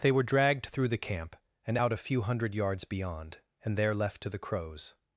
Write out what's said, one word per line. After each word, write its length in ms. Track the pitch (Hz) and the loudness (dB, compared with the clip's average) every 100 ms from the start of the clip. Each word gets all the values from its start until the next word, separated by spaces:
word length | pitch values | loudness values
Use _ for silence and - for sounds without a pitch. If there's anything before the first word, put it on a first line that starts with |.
They 100 | 139 | 4
were 120 | 135 | 4
dragged 420 | 123 135 139 139 | 4 4 4 2
through 220 | - - 127 | -4 -2 0
the 100 | 117 | 0
camp, 380 | - 92 80 - _ _ | -2 -6 -6 -14 _ _
and 120 | - | -2
out 160 | 117 120 | 2 2
a 60 | 110 | 2
few 240 | - 131 | 0 0
hundred 340 | 104 120 113 | 2 0 0
yards 300 | 101 98 95 | 0 0 -2
beyond, 540 | - 98 92 80 80 - _ _ | -4 -4 -4 -6 -10 -16 _ _
and 120 | 113 104 | -2 2
there 160 | 107 | 2
left 300 | 104 104 - | 2 -2 -2
to 80 | 107 | -8
the 80 | 98 | -8
crows. 560 | - 101 80 80 - - _ | -4 -4 -4 -8 -10 -12 _